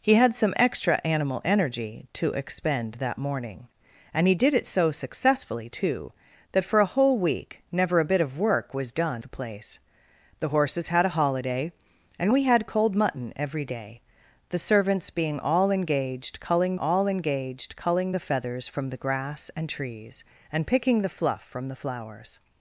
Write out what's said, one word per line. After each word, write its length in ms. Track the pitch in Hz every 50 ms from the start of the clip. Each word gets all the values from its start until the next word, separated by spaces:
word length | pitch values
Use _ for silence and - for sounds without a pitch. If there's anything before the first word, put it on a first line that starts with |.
He 140 | - 214 214
had 180 | 220 254 247 226
some 220 | - 220 202 -
extra 420 | - 240 247 - - - 180 147 - -
animal 360 | 160 160 151 151 139 131 - -
energy 600 | 165 202 208 175 131 117 120 113 107 110 123 - _ -
to 180 | - 175 151
expend 640 | - - 135 - - - - 160 143 123 113 110 110
that 240 | 117 135 123 - -
morning, 480 | 139 143 143 135 120 110 95 - 120 _ _ _ _ _ _ - _ _ -
and 120 | 151 170
he 60 | 190 185
did 220 | 170 240 294 294
it 100 | - -
so 240 | - - 190 170 160
successfully, 800 | 147 - - - - - - 262 269 254 - - 110 117 110 117
too, 420 | - - - 170 127 90 76 62 _ _ _ _ - _ _ _ -
that 120 | 190 185
for 140 | - - 214
a 80 | 208
whole 320 | - - 262 269 269 262 220
week 420 | 180 165 123 87 - _ - - _ _
never 280 | - 180 185 170 180 170
a 60 | 156
bit 140 | 156 190 175
of 200 | 160 135 131 147
work 340 | 196 226 175 120 - _ -
was 180 | 135 135 117
done 320 | - - 170 160 127 113
the 80 | 110 123
place. 480 | - - 131 117 107 104 - - - - _ _ _ _ _ _ _ _ _ _ _ _
The 80 | 151 147
horses 400 | 139 151 147 143 - 165 165 -
had 180 | - 170 180
a 100 | 190 160
holiday, 560 | 165 151 139 131 131 127 131 123 127 147 175 _ _ _ _ _ _ _ _ _ -
and 160 | 175 196 247
we 80 | 277
had 240 | 269 262 240 233 214
cold 280 | - - 214 214 226 185
mutton 380 | 202 214 - - 135 123 110 -
every 300 | - 147 139 139 156 143
day, 380 | 123 123 117 107 104 113 117 _ _ _ _ _ _ _ _ _ _
the 80 | - 175
servants 500 | - - 220 202 190 190 196 190 - -
being 320 | _ 175 165 156 147 143
all 300 | - 139 156 180 190 196
engaged 680 | 196 190 180 156 147 139 135 131 131 127 131 - - -
culling 380 | - - 175 175 180 185 185
all 300 | - - 151 175 190 202
engaged 680 | 202 196 190 160 156 139 135 131 131 127 131 - - -
culling 380 | - - 175 175 180 185 185
the 80 | 185 180
feathers 480 | - - 143 127 117 123 123 127 -
from 220 | - - 147 135 131
the 80 | 131
grass 520 | - - 135 135 131 135 143 147 - - - -
and 140 | 160 165 151
trees, 560 | - - 139 123 117 110 110 113 127 - - _ _ _ _ _
and 160 | - 160 156
picking 360 | - 247 262 - 254 233 220 196
the 120 | 180 -
fluff 300 | - 170 143 110 - -
from 240 | - - 127 131 135
the 80 | 131
flowers. 640 | - - 139 127 123 110 110 107 107 113 - - - _ _ _ _